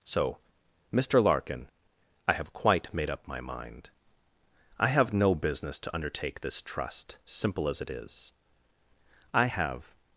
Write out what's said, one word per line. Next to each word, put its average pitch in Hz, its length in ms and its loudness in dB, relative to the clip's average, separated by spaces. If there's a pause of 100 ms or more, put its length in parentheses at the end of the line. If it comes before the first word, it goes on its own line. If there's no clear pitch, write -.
So, 69 360 -2 (520)
Mister 127 300 4
Larkin, 69 480 2 (580)
I 90 60 4
have - 200 -4
quite - 400 2
made 76 160 -2
up 71 180 -8
my 65 140 -8
mind. 60 500 -12 (840)
I 113 100 2
have 131 260 4
no 98 220 6
business 76 440 -2
to - 160 -8
undertake 73 460 -4
this - 220 -6
trust, - 640 -8
simple 90 420 0
as 71 140 -2
it - 80 -6
is.' - 420 -8 (1040)
'I 123 140 4
have 76 480 -4 (220)